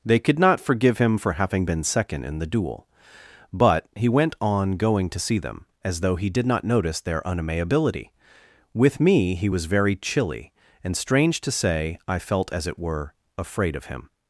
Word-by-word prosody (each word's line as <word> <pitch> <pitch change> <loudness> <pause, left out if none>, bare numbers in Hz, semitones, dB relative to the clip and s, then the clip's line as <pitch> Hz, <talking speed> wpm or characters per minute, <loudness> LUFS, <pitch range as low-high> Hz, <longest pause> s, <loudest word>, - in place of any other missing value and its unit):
They 115 0 +4
could 150 +4 +2
not 185 0 +6
forgive 125 -3 +2
him 115 -3 +3
for 100 -2 -2
having 95 -1 -1
been 85 -3 -2
second 75 - -1
in 75 +2 -8
the 80 - -5
duel. 90 +1 -4 0.6
But - - +4
he 120 +3 0
went 150 +6 +3
on 100 -3 0
going 105 -4 +1
to 95 - -8
see 110 +5 0
them, 75 -8 -10 0.2
as 90 -3 -3
though 95 -2 +1
he 100 +3 -3
did 125 +6 -1
not 120 -2 +1
notice 100 -9 0
their 80 -1 -5
unamiability. 85 - -1 0.6
With 135 +4 +3
me 155 - +4
he 100 +3 -1
was 90 -4 -2
very 100 +2 +2
chilly, - - -3 0.3
and 90 -1 -4
strange 145 - +2
to 140 - -3
say 80 -6 -1
I 95 -1 -2
felt, 95 +1 -3
as - - -4
it - - -6
were, 80 -4 -6 0.2
afraid - - -3
of - - -10
him. - - -12
100 Hz, 195 wpm, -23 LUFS, 85-120 Hz, 0.6 s, not